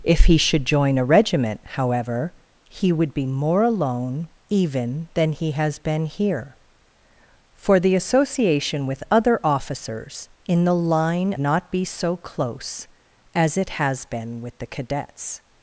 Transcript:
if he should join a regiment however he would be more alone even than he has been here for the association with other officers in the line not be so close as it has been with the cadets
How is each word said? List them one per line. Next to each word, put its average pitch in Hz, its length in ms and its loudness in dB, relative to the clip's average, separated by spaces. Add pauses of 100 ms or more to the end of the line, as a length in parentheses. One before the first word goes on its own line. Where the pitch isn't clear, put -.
if - 220 6
he 165 120 8
should 151 280 0
join 139 320 2
a 127 80 2
regiment 139 560 2 (140)
however 123 580 -2 (300)
he - 280 0
would 156 220 0
be 139 120 -2
more 147 380 0
alone 143 640 -2 (220)
even 147 640 -2
than 160 180 0
he 156 200 -4
has 151 280 -2
been 156 260 -2
here 156 500 -4 (1000)
for 196 240 2
the 185 160 2
association 180 920 0
with 135 240 -6
other 226 320 2
officers 139 840 -4 (180)
in 175 180 2
the 180 100 2
line 170 640 0
not 143 320 0
be 185 120 -2
so 180 320 -4
close - 720 -8 (480)
as 165 220 2
it 190 140 -2
has 135 340 -2
been 117 360 -10
with 120 180 -12
the 120 80 -10
cadets - 760 -10 (220)